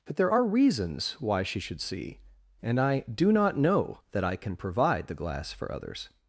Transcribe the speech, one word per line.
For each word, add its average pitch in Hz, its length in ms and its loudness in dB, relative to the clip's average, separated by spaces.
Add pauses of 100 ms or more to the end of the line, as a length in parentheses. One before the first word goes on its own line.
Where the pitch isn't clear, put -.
But 147 100 -8
there 185 160 2
are 233 160 4
reasons 190 720 2
why 104 240 0
she - 160 -4
should 92 220 -8
see; - 380 -8 (440)
and 120 160 0
I 135 220 2
do 165 320 2
not 208 280 4
know 151 440 2 (100)
that 95 120 0
I 92 120 0
can 95 200 -6
provide 101 520 0
the 87 80 -8
glass 73 380 -6
for - 180 -8
others. - 380 -10 (200)